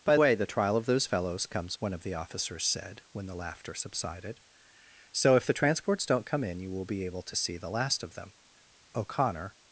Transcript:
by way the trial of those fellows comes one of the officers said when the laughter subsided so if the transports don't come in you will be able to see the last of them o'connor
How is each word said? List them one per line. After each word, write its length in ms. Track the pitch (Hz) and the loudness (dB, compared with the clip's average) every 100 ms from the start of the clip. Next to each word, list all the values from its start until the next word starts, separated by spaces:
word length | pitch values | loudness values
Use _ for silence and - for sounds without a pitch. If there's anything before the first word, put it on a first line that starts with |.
by 140 | - 151 | 6 8
way 180 | 147 | 8
the 120 | 110 101 | 6 2
trial 300 | - 101 110 | 2 2 2
of 80 | |
those 220 | 113 131 - | 2 2 2
fellows 400 | 92 90 90 - | 0 0 -4 -4
comes 300 | - 87 - | -4 -6 -6
one 160 | 107 | -4
of 80 | 87 | -4
the 120 | 95 | -6
officers 520 | 87 82 - - 85 - | -6 -6 -8 -8 -4 -4
said 360 | - 95 98 _ | -4 -8 -16 _
when 140 | 107 95 | -10 -8
the 100 | 90 | -8
laughter 380 | 85 80 - | -8 -10 -12
subsided 640 | 80 - - 87 87 101 113 _ _ _ - - - - | -10 -10 -8 -8 -8 -12 -14 _ _ _ -20 -20 -20 -8
so 240 | - 139 127 | 2 6 6
if 100 | - | 6
the 80 | |
transports 520 | 123 147 160 - 196 - | 2 2 2 0 -2 2
don't 200 | 127 - | 0 0
come 160 | 147 | -4
in 160 | 110 87 | -2 -4
you 120 | 95 | -6
will 140 | 92 | -6
be 220 | 95 98 92 | -4 -4 -4
able 160 | 90 | -6
to 140 | - - | -6 -6
see 220 | - 87 | -6 -6
the 120 | 85 | -4
last 320 | 110 131 - | -2 -2 -4
of 120 | 85 | -6
them 200 | - 95 _ _ _ _ _ _ 117 | -12 -16 _ _ _ _ _ _ -6
o'connor 600 | 104 - 127 82 95 _ _ | -4 0 0 0 -10 _ _